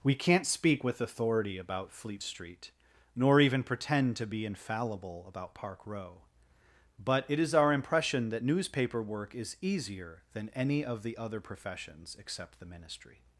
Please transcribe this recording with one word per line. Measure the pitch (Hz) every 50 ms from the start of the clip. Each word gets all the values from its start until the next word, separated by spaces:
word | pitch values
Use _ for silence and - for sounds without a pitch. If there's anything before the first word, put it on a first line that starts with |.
| -
We | 139 135
can't | 135 - 180 175 185 -
speak | - - - - 170 147 -
with | - 123 117 -
authority | 117 - - - 117 113 113 113 104 101 95
about | 92 92 87 92 92 95 -
Fleet | - - - 110 104 98
Street, | - - - - 90 85 90 _ - - _ _ _ _ _ _ _ _ _
nor | 120 127 139 139 143
even | 143 135 127 131 123
pretend | - 123 - - - 147 139 135 123 113 -
to | 117 101
be | 110 110 110
infallible | 104 101 - - - 110 110 120 113 104 95 95 92 85 85 90 98
about | 87 92 92 87 _
Park | - - 101 95 - -
Row, | 107 104 101 92 87 87 90 - _ _ _ _ _ _ _ _ _ _ _ _ _ _ - 95
but | 131 131 135 - -
it | 147 151
is | 165 151
our | 165 156 147 147
impression | 147 139 127 - 160 160 156 - - 127 117 110
that | 110 113
newspaper | 120 131 156 190 185 - - 143 127 117 - 117
work | 110 104 107 104 104 101 -
is | 123 110 - - _
easier | - 185 202 180 123 101 101 92 90 82 82 - _ _ _
than | 110 107 107 -
any | 135 127 139 143 147 147
of | 123 120 110
the | 101 117 113
other | 110 117 110 110 107
professions | - - 101 - - 98 90 - - - 76 78 85 - - -
except | 101 - - - 87 - - _
the | 92
ministry. | 87 87 85 85 - - - - 60 60 - _ _ _